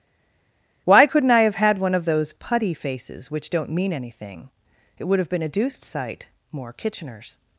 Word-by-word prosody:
Why 275 Hz, -, +9 dB
couldn't 275 Hz, -3 st, +2 dB
I 230 Hz, -1 st, +7 dB
have 215 Hz, -2 st, +2 dB
had 210 Hz, -2 st, +2 dB
one 185 Hz, -1 st, -1 dB
of 180 Hz, -2 st, -1 dB
those 155 Hz, -2 st, -1 dB
putty 225 Hz, -8 st, -3 dB
faces 135 Hz, -1 st, -8 dB
which 155 Hz, 0 st, -6 dB
don't 165 Hz, -4 st, -2 dB
mean 180 Hz, +4 st, -2 dB
anything? 105 Hz, -, -11 dB, 0.5 s
It -, -, -10 dB
would 195 Hz, +1 st, +1 dB
have 180 Hz, -, -3 dB
been 180 Hz, -2 st, -3 dB
a 155 Hz, -, -4 dB
deuced 230 Hz, -, -3 dB
sight -, -, -3 dB, 0.2 s
more 125 Hz, -5 st, -10 dB
kitcheners." 145 Hz, -, -8 dB
175 Hz, 180 wpm, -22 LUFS, 145-215 Hz, 0.5 s, Why